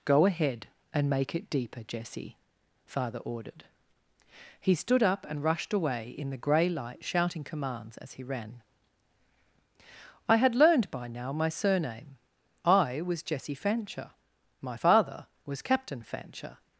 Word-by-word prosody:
"Go 145 Hz, +4 st, +7 dB
ahead 150 Hz, -, 0 dB, 0.2 s
and 145 Hz, -3 st, +1 dB
make 135 Hz, +2 st, 0 dB
it 180 Hz, +5 st, -5 dB
deeper, 125 Hz, -4 st, -3 dB
Jesse," 115 Hz, +1 st, -9 dB, 0.5 s
father 120 Hz, -1 st, -4 dB
ordered, 115 Hz, -1 st, -9 dB, 0.9 s
He 190 Hz, -, +4 dB
stood 240 Hz, +9 st, +3 dB
up 195 Hz, -1 st, +2 dB
and 150 Hz, -1 st, -5 dB
rushed 160 Hz, +6 st, 0 dB
away 130 Hz, -, -1 dB
in 135 Hz, +2 st, -7 dB
the 130 Hz, -3 st, -8 dB
gray 155 Hz, +4 st, +4 dB
light, 130 Hz, -8 st, -6 dB
shouting 175 Hz, -3 st, 0 dB
commands 130 Hz, -7 st, -7 dB
as -, -, -13 dB
he 130 Hz, -, -11 dB
ran. 120 Hz, -3 st, -8 dB, 1.6 s
(I 225 Hz, -, +7 dB
had 255 Hz, 0 st, +4 dB
learned 290 Hz, -, +7 dB
by 125 Hz, -2 st, -7 dB
now 120 Hz, +2 st, -7 dB
my 160 Hz, +3 st, 0 dB
surname. 155 Hz, -, -1 dB, 0.5 s
I 170 Hz, -6 st, +5 dB
was 175 Hz, -3 st, -2 dB
Jesse 155 Hz, -4 st, -4 dB
Fancher. 205 Hz, -, -3 dB, 0.5 s
My -, -, -7 dB
father -, -, +4 dB, 0.2 s
was 140 Hz, -1 st, -6 dB
Captain 260 Hz, -, -1 dB
Fancher). -, -, -10 dB
145 Hz, 145 wpm, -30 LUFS, 125-180 Hz, 1.6 s, Go